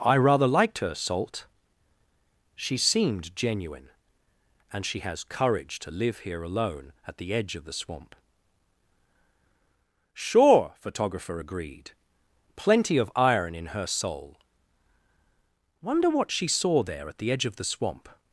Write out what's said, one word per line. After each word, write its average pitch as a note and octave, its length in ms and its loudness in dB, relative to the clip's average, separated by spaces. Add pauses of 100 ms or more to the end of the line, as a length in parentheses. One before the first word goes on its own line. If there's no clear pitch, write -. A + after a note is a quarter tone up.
"I C3 140 6
rather C#3 300 6
liked F3+ 320 2
her, E2 160 -4
Salt. - 500 -6 (1080)
She - 200 -6
seemed G#2+ 600 0
genuine. E2+ 540 -4 (840)
And G2 120 -8
she - 140 -6
has F2 240 -8
courage G#2+ 560 -2
to - 120 -14
live G#2+ 280 -4
here E2+ 240 -8
alone E2+ 500 -6 (140)
at E2 100 -16
the F2+ 160 -8
edge G#2+ 220 -4
of D2 100 -14
the D2+ 80 -12
swamp." - 420 -12 (2000)
"Sure," A3 640 6
photographer F#2 600 -4
agreed. D#2+ 540 -10 (640)
"Plenty G#3+ 420 2
of A2+ 180 2
iron G#2+ 400 2
in E2 120 -10
her F#2+ 200 -6
soul. D2 500 -6 (1400)
Wonder D#4 280 2
what D#4 220 2
she - 160 -2
saw D#3+ 360 2
there D2+ 260 -6
at - 80 -14
the G#2+ 140 -2
edge C3 140 0
of A#2 100 -4
the - 100 -8
swamp?" - 440 -6 (240)